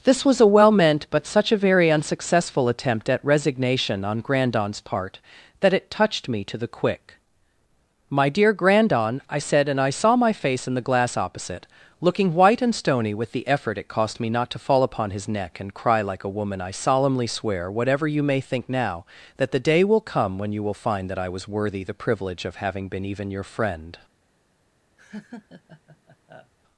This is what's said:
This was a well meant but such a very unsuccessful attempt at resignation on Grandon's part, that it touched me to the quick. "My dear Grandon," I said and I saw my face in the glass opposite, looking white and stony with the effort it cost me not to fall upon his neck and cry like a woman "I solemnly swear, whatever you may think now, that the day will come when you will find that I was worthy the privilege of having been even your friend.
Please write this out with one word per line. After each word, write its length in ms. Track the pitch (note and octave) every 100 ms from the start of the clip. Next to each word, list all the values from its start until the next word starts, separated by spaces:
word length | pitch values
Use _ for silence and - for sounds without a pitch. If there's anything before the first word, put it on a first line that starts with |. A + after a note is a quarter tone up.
This 220 | - C4
was 160 | C#4 B3
a 60 | G#3+
well 240 | G#3 G#3+
meant 340 | G#3 D#3+ D3+ -
but 160 | D3+ -
such 240 | G#3 G#3
a 60 | G#3+
very 340 | G3 F#3 E3
unsuccessful 760 | D3+ D3+ E3 - F3 - - B2
attempt 400 | A#2+ C3 A2 -
at 160 | B2+
resignation 800 | C3+ D3+ D3 C3 B2+ B2+ - G2+
on 180 | G2+ A2+
Grandon's 600 | - C3+ B2+ A2+ G2+ G#2
part, 380 | - G#2+ F#2+ - _ - - _
that 160 | G3
it 160 | F#3 _
touched 360 | - G#3+ - -
me 160 | A2
to 120 | G2+ A2+
the 100 | A#2
quick. 500 | - C3+ - _ _ _ _ _ _ _ _ _ _ _
"My 180 | C#3 C#3+
dear 240 | D3 G#3
Grandon," 720 | F#3+ F#3 G#3 A3 C3 A2 C3 -
I 80 | D3
said 320 | - D3+ C#3+
and 100 | C3+
I 120 | C3+
saw 240 | C3+ A3
my 180 | B3 A#3
face 340 | G#3 C#3+ B2+ -
in 60 |
the 140 | B2+ A#2
glass 300 | B2+ B2 -
opposite, 500 | F#2 - - F2 - _ _ _
looking 320 | E3 F3 F#3+
white 300 | D#3+ F#3+ A#3+
and 100 | B3
stony 400 | - - B2+ A2
with 180 | G#2 A#2
the 160 | C3 B2
effort 300 | C#3+ - G2+
it 100 | -
cost 320 | - A2 -
me 120 | A2+
not 180 | A#2+ A#2+
to 160 | -
fall 160 | - C3+
upon 300 | C3 - G#2+
his 160 | G2+ G2
neck 320 | G#2 F2+ -
and 120 | G2
cry 300 | - B2 A2
like 220 | G2+ F#2+
a 120 | G2+
woman 260 | G2+ G2+ F#2+
"I 100 | F#2
solemnly 560 | G2 - C3+ C#3 C3 A#2
swear, 420 | - A2 F#2 F2+
whatever 380 | G#2+ B2 C#3 D#3
you 160 | D3
may 180 | C#3+ C3+
think 260 | - C3 -
now, 380 | B2+ A2 E2+ - - - -
that 140 | C3+
the 80 | C#3
day 240 | B2+ D#3+
will 180 | G3 A3
come 380 | - D3+ G#2 F#2+
when 120 | G#2
you 120 | G#2+
will 100 | G#2
find 380 | G2+ A#2+ G2+ F#2
that 80 | F#2
I 100 | F#2
was 180 | F#2 F#2+
worthy 360 | G#2 G#2 G2
the 100 | F#2
privilege 500 | G2+ - A2 F#2+ F2+
of 120 | F#2+
having 320 | - G2 F#2+ F#2+
been 180 | G2
even 240 | G2 G2 G2+
your 140 | G2
friend. 560 | F#2+ - G#2+ E2 D#2+ - _ _ _ _ _ _ _ _ _ _ _ G#3+ _ A#3 _ F3 _ D#3+ _ D3+ _ _ _ - _ _ _